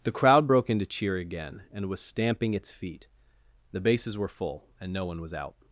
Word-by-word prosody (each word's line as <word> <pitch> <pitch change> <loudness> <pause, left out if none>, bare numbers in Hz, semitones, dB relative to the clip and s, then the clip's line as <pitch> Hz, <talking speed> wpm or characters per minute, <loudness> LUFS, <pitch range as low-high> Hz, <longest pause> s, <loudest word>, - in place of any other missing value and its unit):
The - - -1
crowd 140 +1 +7
broke 130 -2 +5
into 105 -4 +1
cheer 95 0 -2
again 85 -4 -9
and 100 -1 -6
was 95 -1 -5
stamping 115 -1 -1
its 100 0 -5
feet. 90 -4 -12 0.6
The 95 - -5
bases 115 +1 +1
were 100 -1 -3
full, - - -8 0.2
and 95 0 -8
no 95 -1 -3
one 85 -1 -7
was 80 0 -11
out. - - -8
100 Hz, 210 wpm, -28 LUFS, 90-115 Hz, 0.6 s, crowd